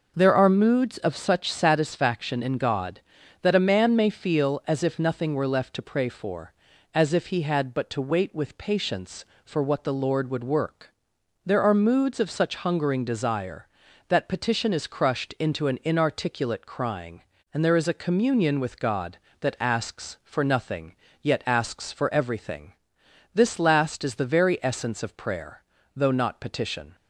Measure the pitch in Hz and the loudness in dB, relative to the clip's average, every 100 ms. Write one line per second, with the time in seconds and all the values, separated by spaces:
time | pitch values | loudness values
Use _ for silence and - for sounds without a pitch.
0 | _ 165 185 156 196 190 220 247 254 - | _ 4 6 8 6 6 4 2 0 -2
1 | 165 - - 180 - - 165 156 156 - | -4 -2 0 0 -2 0 2 4 0 0
2 | 127 113 - 123 123 131 127 104 90 95 | 0 0 -6 -4 -4 -2 0 0 -4 -12
3 | _ _ - _ 180 185 190 202 233 233 | _ _ -20 _ 2 4 4 4 4 4
4 | 214 - 185 160 139 143 - 151 170 - | 2 0 0 2 2 -2 -2 -2 -2 0
5 | 165 156 160 139 135 131 131 - - 147 | -2 -2 -4 -2 0 -2 -4 -10 -6 -4
6 | 127 - 104 87 82 _ _ _ _ 156 | -4 -4 -10 -8 -12 _ _ _ _ 0
7 | 156 170 - 185 151 147 131 135 - - | 2 0 0 -4 0 -2 -2 -4 -6 -6
8 | 135 165 196 156 143 - - 208 - 98 | -2 0 0 -4 -8 -8 -4 -2 -2 -8
9 | 92 - - _ _ 156 139 143 - 135 | -10 -16 -20 _ _ -4 0 -2 -2 -2
10 | 135 135 127 127 120 151 113 _ - _ | 0 0 -2 -6 -2 -2 -2 _ -20 _
11 | _ _ _ _ - 196 208 208 208 262 | _ _ _ _ 0 2 4 4 4 2
12 | 269 - 196 - 175 - 180 175 147 131 | 0 -2 -4 0 -2 -2 -2 0 0 0
13 | 120 113 120 110 95 78 - _ _ - | -2 -2 -2 -2 -6 -12 -18 _ _ -20
14 | _ 175 - 185 - 220 226 165 - - | _ 0 0 -6 -2 -2 0 -2 -4 0
15 | 143 120 - - 156 147 143 127 160 165 | 0 0 -8 -4 -2 0 -2 -2 -2 0
16 | 160 - 175 - 127 107 - - 123 95 | 0 -2 -8 -4 -4 -4 -8 -6 -6 -6
17 | 85 85 _ _ _ 147 165 170 160 - | -10 -16 _ _ _ -2 2 2 0 -4
18 | - 180 254 254 156 143 123 - 120 101 | -2 0 2 2 2 0 -2 -2 -2 -2
19 | 87 - _ _ 143 - 123 117 110 - | -6 -12 _ _ -4 0 0 0 -4 -12
20 | - - _ - 139 131 - 92 82 _ | -18 -18 _ -2 0 0 -2 -10 -10 _
21 | _ _ 143 135 - 120 117 - - - | _ _ 0 0 2 0 0 -10 -14 -4
22 | 143 147 123 113 - 76 87 _ _ _ | 0 0 0 -6 -6 -12 -12 _ _ _
23 | _ _ _ 190 240 - 165 156 156 - | _ _ _ 2 2 2 4 4 2 -4
24 | 143 120 127 160 185 175 131 - 120 107 | -8 -4 0 2 2 0 -4 -4 -6 -6
25 | 107 - - 90 76 - _ _ _ 131 | -10 -8 -6 -6 -8 -18 _ _ _ -2
26 | 139 127 117 - 120 - 110 - 73 - | 0 2 -2 -4 -12 -6 -6 -6 -14 -20